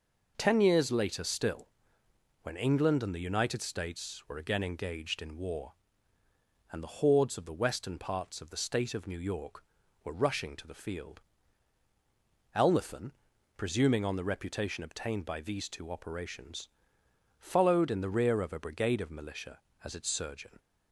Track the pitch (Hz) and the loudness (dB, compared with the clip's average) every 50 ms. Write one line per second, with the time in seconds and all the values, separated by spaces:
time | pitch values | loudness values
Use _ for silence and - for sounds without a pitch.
0 | _ _ _ _ _ _ _ - - 196 226 226 208 185 175 165 143 123 120 117 | _ _ _ _ _ _ _ 2 4 4 6 8 8 8 8 8 6 4 2 2
1 | 107 101 - - 87 - - - - 107 80 - - _ _ _ _ _ _ _ | 2 0 -2 -4 -4 -4 -2 0 0 0 0 -2 -12 _ _ _ _ _ _ _
2 | _ _ _ _ _ _ _ _ _ 92 85 87 107 131 143 135 147 160 151 139 | _ _ _ _ _ _ _ _ _ -8 -6 0 2 4 4 6 4 4 4 2
3 | 117 101 90 85 87 90 98 107 117 117 - - - - - 98 85 85 87 - | 2 -2 -2 -4 -2 0 2 2 2 2 0 -4 -6 -6 -4 -4 -4 -4 -6 -8
4 | - - - - - _ 71 78 82 - 104 101 98 90 90 82 95 90 85 80 | -10 -10 -12 -14 -12 _ -10 -8 -2 0 0 0 0 -2 -2 -4 -4 -6 -4 -6
5 | 80 - - - 82 78 78 82 92 92 85 76 67 - _ _ _ _ _ _ | -6 -6 -8 -8 -8 -12 -8 -6 -4 -4 -4 -4 -6 -10 _ _ _ _ _ _
6 | _ _ _ _ _ _ _ _ _ _ _ _ _ _ - 82 82 - - - | _ _ _ _ _ _ _ _ _ _ _ _ _ _ -10 -10 -10 -10 -4 2
7 | 156 147 143 139 139 131 - - 87 85 80 82 117 127 - - - 95 87 87 | 4 6 6 6 6 2 -2 -10 -10 -10 -4 -2 -2 -2 -2 -2 -6 -8 -8 -8
8 | - - 95 92 90 _ - - 80 80 - - - - - 120 123 117 - 107 | -6 -4 -4 -4 -4 _ -12 -14 -14 -10 -8 -8 -6 -2 -2 -2 -2 -2 -6 -8
9 | 92 101 90 87 87 98 95 78 71 71 _ - _ _ _ _ _ _ _ _ | -6 -6 -8 -4 -4 -4 -4 -4 -6 -10 _ -18 _ _ _ _ _ _ _ _
10 | _ 73 78 87 127 139 - - - 76 71 - - 80 78 - - 107 95 82 | _ -10 -2 0 0 0 0 -2 -6 -8 -10 -14 -14 -16 -18 -10 -8 -6 -6 -6
11 | 65 73 - - _ _ _ _ _ _ _ _ _ _ _ _ _ _ _ _ | -8 -12 -16 -20 _ _ _ _ _ _ _ _ _ _ _ _ _ _ _ _
12 | _ _ _ _ _ _ _ _ _ _ _ - 123 170 180 113 - - - 67 | _ _ _ _ _ _ _ _ _ _ _ 4 6 6 6 4 0 -2 -12 -10
13 | 90 135 _ _ _ _ _ _ _ _ _ - 101 85 82 113 135 139 120 107 | -10 -12 _ _ _ _ _ _ _ _ _ -6 -6 -2 4 4 6 6 6 4
14 | 101 101 95 95 90 98 95 - - 92 - - 107 95 - - 82 78 - - | 2 0 0 0 -2 -2 -4 -4 -6 -6 -4 -4 -4 -4 -4 -6 -8 -10 -10 -6
15 | - 117 110 104 85 82 80 80 78 104 104 98 - - - - 82 82 87 - | -4 -4 -4 -4 -4 -6 -8 -6 -6 -6 -6 -6 -6 -10 -10 -10 -8 -8 -8 -8
16 | - 82 82 87 90 - - - - 69 82 - - _ _ _ _ _ _ _ | -8 -8 -6 -6 -6 -8 -10 -14 -14 -12 -12 -14 -14 _ _ _ _ _ _ _
17 | _ _ _ _ _ _ _ _ - - - 185 185 180 175 170 170 135 110 95 | _ _ _ _ _ _ _ _ -16 2 4 6 6 8 8 6 4 4 2 0
18 | 92 98 95 117 120 120 117 107 92 80 80 80 - 80 78 - 113 117 123 104 | 0 2 2 4 4 6 4 4 2 -2 -4 -6 -8 -8 -2 0 2 2 2 0
19 | 95 78 80 76 76 76 - - - 71 69 - _ _ _ _ - - - 85 | -2 -6 -8 -10 -10 -10 -10 -12 -12 -14 -16 -18 _ _ _ _ -12 -10 -10 -6
20 | - - - - 85 73 71 - - - - - _ _ _ _ _ _ | -4 -4 -4 -2 -4 -6 -8 -12 -16 -18 -20 -20 _ _ _ _ _ _